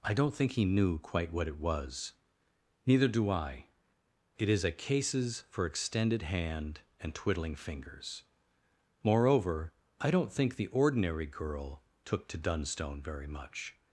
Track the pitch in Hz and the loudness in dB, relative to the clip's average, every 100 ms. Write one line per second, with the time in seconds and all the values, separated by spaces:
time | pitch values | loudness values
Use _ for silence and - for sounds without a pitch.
0 | - 104 147 - 135 123 95 98 95 80 | 0 2 2 2 0 2 4 4 4 2
1 | - 92 82 85 80 76 80 78 67 69 | -2 -2 -2 -2 -2 -2 -2 -2 -4 -8
2 | - _ _ _ _ _ _ _ - 131 | -10 _ _ _ _ _ _ _ 4 4
3 | 131 113 101 92 73 65 - _ _ _ | 4 2 2 0 -2 -8 -16 _ _ _
4 | _ _ _ - 104 104 85 82 - 139 | _ _ _ -2 2 4 2 -2 -2 0
5 | 131 135 123 113 - - 85 - - 113 | 0 -2 -2 -6 -10 -4 -2 -2 -2 0
6 | 113 113 80 92 82 80 76 78 _ _ | 2 2 0 -2 -2 -4 -6 -10 _ _
7 | 80 - 101 90 80 73 - 73 - - | -10 -4 -2 0 -2 -6 -8 -10 -12 -14
8 | - - _ _ _ _ _ _ _ _ | -14 -14 _ _ _ _ _ _ _ _
9 | 110 110 123 139 90 80 80 _ _ _ | 4 6 6 4 4 -2 -6 _ _ _
10 | 147 180 131 - 131 - 104 123 147 127 | 2 2 0 0 0 0 -2 4 4 4
11 | 87 78 73 - 78 71 69 71 _ _ | 0 0 -6 -6 -6 -4 -8 -12 _ _
12 | - 104 - 80 82 80 71 - 73 71 | -4 -4 -4 -4 -2 0 -2 -4 -6 -6
13 | 76 73 71 73 67 - - _ _ | -8 -8 -8 -10 -12 -12 -14 _ _